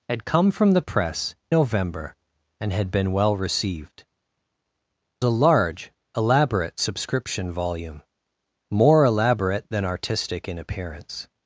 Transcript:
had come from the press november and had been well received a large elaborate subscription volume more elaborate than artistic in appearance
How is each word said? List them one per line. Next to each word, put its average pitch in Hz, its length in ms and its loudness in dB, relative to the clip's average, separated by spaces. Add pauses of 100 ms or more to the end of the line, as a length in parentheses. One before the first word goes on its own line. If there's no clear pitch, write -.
had 120 160 -6
come 185 260 2
from 202 220 2
the 180 80 4
press - 540 -4 (140)
november 95 640 0 (440)
and 104 140 -4
had 92 180 -2
been 95 220 0
well 101 240 2
received 90 680 -6 (1200)
a 123 60 4
large 113 640 2 (240)
elaborate 117 640 0
subscription - 720 -4
volume 85 500 -6 (680)
more 143 340 6
elaborate 107 680 2
than 104 140 -2
artistic 90 640 -4
in 85 100 -8
appearance 82 680 -10 (180)